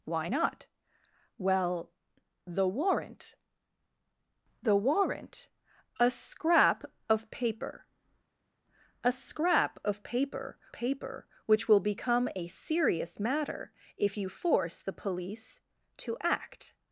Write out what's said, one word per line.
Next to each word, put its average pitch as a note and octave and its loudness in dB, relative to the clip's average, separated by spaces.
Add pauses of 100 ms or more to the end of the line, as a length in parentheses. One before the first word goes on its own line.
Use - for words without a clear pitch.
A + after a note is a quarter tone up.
"Why D#3+ -2
not? C#4 -2 (680)
Well, F3+ 0 (540)
the F3+ 2
warrant" A#3 -2 (1300)
"The A3 4
warrant? A#3+ 0 (500)
A B3 6
scrap A#3+ 2 (260)
of A3 0
paper!" - -6 (1160)
"A B3 2
scrap C#4+ 0
of - -2
paper B3 -4 (120)
paper - -6 (180)
which G#3+ 4
will G#3 8
become A#3 0
a F3 -4
serious B3 0
matter A#3 -2 (260)
if G3+ 0
you G3 -2
force G3+ 0
the F#3+ -6
police F#3 -4 (380)
to - -4
act. - -4 (200)